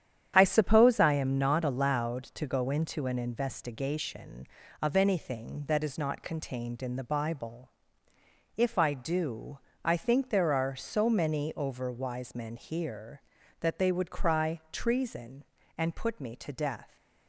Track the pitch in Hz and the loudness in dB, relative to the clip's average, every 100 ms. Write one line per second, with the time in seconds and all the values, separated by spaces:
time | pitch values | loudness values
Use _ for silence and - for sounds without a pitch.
0 | _ _ _ 190 190 - 196 220 240 226 | _ _ _ 6 8 6 8 8 8 8
1 | 160 143 131 135 139 156 165 123 139 127 | 4 4 2 2 2 2 0 0 0 0
2 | 117 123 - - 135 135 127 147 160 - | -2 -6 -10 -8 -2 -2 0 0 -2 -2
3 | 131 123 120 117 135 - - 113 135 120 | -2 -2 -4 -4 -4 -4 -12 -6 -4 -4
4 | - - 104 117 131 - - - 151 170 | -6 -10 -14 -14 -16 -18 -20 -6 0 2
5 | 196 185 - 117 123 143 143 151 147 - | 2 0 -4 -8 -6 -8 -2 0 0 -4
6 | 143 - - 165 - 120 120 120 127 123 | -4 -6 -6 -8 -6 -6 -6 -6 -4 -6
7 | 127 147 156 147 117 120 131 _ _ _ | -2 -2 -2 -4 -8 -12 -20 _ _ _
8 | _ _ _ _ _ - 233 - 156 139 | _ _ _ _ _ -2 0 2 0 0
9 | 135 180 160 113 120 139 _ _ 160 170 | -2 -2 0 -4 -10 -14 _ _ -2 0
10 | - 247 262 202 170 135 135 135 - 214 | 2 0 2 2 2 2 0 -4 -4 0
11 | 226 220 156 151 151 - 139 127 127 120 | 2 2 2 0 -2 -2 -4 -2 -6 -4
12 | 127 123 127 120 113 117 - 165 156 107 | -6 -6 -8 -8 -8 -10 -6 -6 -4 -8
13 | 110 139 _ _ - _ 165 - 185 180 | -12 -18 _ _ -20 _ -4 2 0 2
14 | 175 - 170 160 160 165 _ - 233 247 | -2 2 4 4 0 -4 _ -4 0 0
15 | 254 127 117 135 - _ _ - 165 - | -2 -8 -12 -16 -20 _ _ -4 -2 0
16 | 226 - 127 120 - 135 147 113 - _ | -4 -4 -8 -8 -10 -4 -4 -4 -12 _
17 | _ _ | _ _